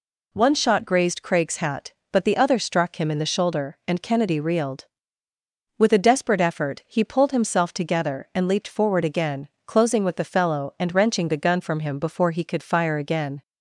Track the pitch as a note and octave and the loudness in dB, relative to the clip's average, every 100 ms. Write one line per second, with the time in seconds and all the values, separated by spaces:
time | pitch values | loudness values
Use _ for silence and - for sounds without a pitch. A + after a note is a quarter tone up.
0 | _ _ _ F#3+ B3 D4 B3 G3+ - F3+ | _ _ _ 2 2 4 2 0 2 0
1 | F3 - - F3 E3 - D#3 C3+ - _ | 2 -2 -2 0 0 -4 -4 -6 -12 _
2 | _ G3 G3 G3+ C4+ A#3+ - F3+ F3 - | _ 0 0 2 2 2 0 -2 -2 -4
3 | D#3 D3+ D#3 - F3 E3 C#3 - - F3+ | -4 -2 -4 -2 -2 -2 -6 -10 -6 -6
4 | - A#3 G#3 D#3 D#3 E3+ C#3 C3+ _ _ | -2 0 0 0 0 -2 -4 -8 _ _
5 | _ _ _ _ _ _ _ _ G#3+ A3 | _ _ _ _ _ _ _ _ 4 6
6 | A3 C4+ - F#3+ E3+ - C#3+ - _ - | 4 4 2 0 0 0 -6 -6 _ -2
7 | G#3 C4 C#4 C4 A3 F#3+ F3 - E3 E3 | 0 2 2 2 0 0 0 -4 -2 -2
8 | D#3 C3+ - F#3 F3+ G3+ - - G#3+ F#3 | -2 -6 -6 -2 0 0 -2 -2 0 2
9 | E3 E3+ D#3+ C#3 D3 _ - A3 A#3 A3+ | 0 -2 -2 -4 -10 _ 0 2 4 2
10 | F#3+ E3 E3 F#3+ F3 D3 C#3 _ F3 F#3 | -2 -4 -2 0 0 0 -6 _ -2 2
11 | A3 G#3 E3 D3+ F3 F3+ - D#3 D3+ C#3 | 2 0 -2 0 0 0 -2 -4 -4 -4
12 | D#3+ - F3 E3 E3 E3+ - E3+ E3 D3+ | -6 0 0 0 -4 -6 -2 0 0 -2
13 | D3 D#3+ C#3+ C#3+ _ _ | -4 -4 -4 -8 _ _